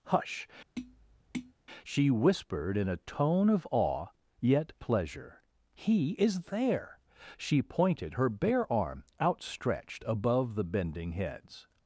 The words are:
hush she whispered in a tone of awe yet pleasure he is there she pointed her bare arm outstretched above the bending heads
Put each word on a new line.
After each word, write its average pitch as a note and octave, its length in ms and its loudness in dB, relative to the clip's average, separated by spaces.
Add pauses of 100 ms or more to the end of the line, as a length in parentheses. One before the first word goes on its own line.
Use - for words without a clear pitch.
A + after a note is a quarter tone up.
hush - 420 -2 (1400)
she C#3+ 260 4
whispered G#2+ 640 2
in G2+ 120 2
a F2+ 80 0
tone E3+ 520 0
of G#3+ 220 2
awe D#2 380 0 (320)
yet C#3 400 2
pleasure D#2+ 640 -2 (320)
he F#3 380 2
is G3 340 0
there G#3+ 520 -2 (380)
she - 240 0
pointed C3+ 540 0
her B2 160 2
bare G#3 420 0
arm - 300 -2 (180)
outstretched - 840 -2
above A#2 480 0
the G2+ 100 0
bending E2+ 500 -2
heads - 520 -6 (200)